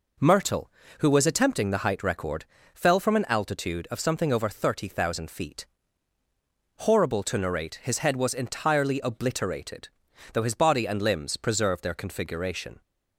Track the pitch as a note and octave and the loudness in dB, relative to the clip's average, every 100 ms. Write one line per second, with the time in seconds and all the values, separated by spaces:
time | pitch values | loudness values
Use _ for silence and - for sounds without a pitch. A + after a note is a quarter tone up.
0 | _ _ C#3+ G3 - F#2 - _ - - | _ _ 4 4 2 -4 -6 _ -20 0
1 | D3+ C#3+ D3 D#3 C4+ - G2+ F#2+ G#2+ G2 | 4 4 4 2 2 2 0 0 0 0
2 | F#2+ E2+ D#2 D2+ - _ - - F3 F#3 | -2 -2 -4 -6 -10 _ -20 0 4 4
3 | A3 G#3+ - A2+ G2+ G2 F#2 E2+ E2 A2+ | 4 0 2 0 0 -6 -4 -4 -6 -4
4 | D#3+ D#3+ D#3+ A#2 G#2+ - D3+ A#2+ G2 - | -2 0 0 2 0 -2 -2 -2 -6 -2
5 | F2 E2+ D#2+ - D#2 - - _ _ _ | -2 -2 -8 -8 -10 -10 -20 _ _ _
6 | _ _ _ _ _ _ _ _ - A3 | _ _ _ _ _ _ _ _ 2 4
7 | D#3+ A2 - A2+ F#2 F2 D#2+ - - A2 | 4 0 -2 -2 0 -2 -4 -8 -6 -2
8 | D#3 C3 B2+ C3 A#2+ - D#3 D3+ C#3 C3+ | -2 0 -2 -2 -6 -4 0 2 2 -2
9 | B2+ A#2 B2+ - G2 D2 - - - _ | -4 -2 -2 -2 -4 -4 -8 -16 -18 _
10 | _ - - A#2 A#2 A2 D#3+ C3+ G2+ G#2 | _ -20 -4 -2 -2 2 4 4 0 0
11 | G#2+ F2 C#2 - - A2 G#2 F2+ F2+ E2+ | 2 0 -4 -4 -2 2 0 0 -4 -6
12 | F#2+ - F2 E2 F#2 F2+ - - _ _ | -8 -6 -6 -4 -4 -6 -10 -16 _ _
13 | _ | _